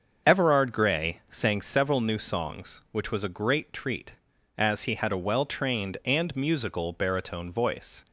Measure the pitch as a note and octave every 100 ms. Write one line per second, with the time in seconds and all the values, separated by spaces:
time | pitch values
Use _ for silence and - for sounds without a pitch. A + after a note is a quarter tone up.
0 | _ _ - F#3 E3+ C#3+ C3 A2 G#2+ E2
1 | D#2+ - _ - A2+ G#2 - C#3 C#3 C#3
2 | A2 A2 - F#2 D#2 - - - _ A2
3 | - G#2+ G2 F#2 A2 D3+ - - C3+ F2
4 | - - _ _ _ - G#2+ G#2+ - A2
5 | G#2+ F#2+ F#2 A#2 D3 - C3+ A#2+ G2 F2+
6 | B2 C#3+ E3+ C3+ C#3+ D#3+ A2+ F2+ E2+ E2
7 | F#2 F#2 - F2 F2 G2+ A#2 - - -
8 | _